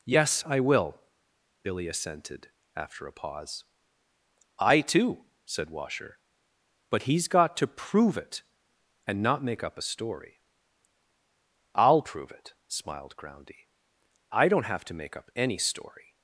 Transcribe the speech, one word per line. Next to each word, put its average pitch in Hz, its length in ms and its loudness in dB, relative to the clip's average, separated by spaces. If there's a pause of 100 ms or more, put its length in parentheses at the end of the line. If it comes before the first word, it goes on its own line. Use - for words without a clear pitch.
"Yes, 147 400 2
I 139 140 0
will," 127 400 2 (640)
Billy 90 240 -6
assented 76 640 -10 (240)
after 76 320 -10
a 69 60 -16
pause. 73 520 -12 (920)
"I 131 220 6
too," 202 440 0 (200)
said - 240 -8
Washer, - 500 -12 (680)
"but 107 140 0
he's 160 240 0
got 175 300 4
to 139 100 2
prove 202 500 2
it, - 260 -10 (640)
and 101 140 -4
not 139 220 2
make 120 200 -4
up - 140 -8
a 71 40 -12
story." 87 580 -10 (1300)
"I'll 139 280 6
prove 73 320 -8
it," - 240 -20 (120)
smiled 69 480 -12
Groundy. 71 520 -20 (640)
"I 123 160 4
don't 175 180 2
have 98 200 -6
to 90 80 -12
make 76 240 -10
up - 180 -18
any 120 240 0
story. - 460 -6 (200)